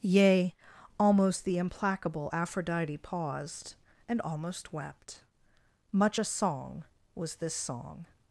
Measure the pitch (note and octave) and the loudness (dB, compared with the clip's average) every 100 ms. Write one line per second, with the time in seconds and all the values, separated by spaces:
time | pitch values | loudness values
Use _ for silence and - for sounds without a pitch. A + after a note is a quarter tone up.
0 | G3 F#3+ G3 F#3+ F3+ _ - - - - | 6 8 8 6 2 _ -20 -20 -18 2
1 | G#3 G3+ F#3+ F3+ - F3 F3 - G3 F#3+ | 6 6 4 2 -2 -2 -2 -2 -2 -2
2 | E3+ D#3 D3 E3 E3+ - E3+ E3+ D#3 D3 | -4 -6 -4 -4 -4 -4 -2 -2 -2 -6
3 | - F3+ D#3 C#3 C#3+ - - - _ _ | -8 -6 -4 -6 -8 -12 -14 -18 _ _
4 | - A#3 - D#3 E3 F#3 - D#3 D3 - | -6 -4 -2 -6 -6 -10 -10 -10 -10 -14
5 | - - _ _ _ _ _ _ _ G3 | -20 -20 _ _ _ _ _ _ _ 2
6 | G#3 A3 G#3 - G3 C3+ C3 C3 - _ | 4 2 -2 0 0 -2 -8 -12 -14 _
7 | _ - E3 - E3 - - A#2+ - D3+ | _ -8 -8 -6 -6 -6 -6 -8 -10 -16
8 | E3 _ _ | -18 _ _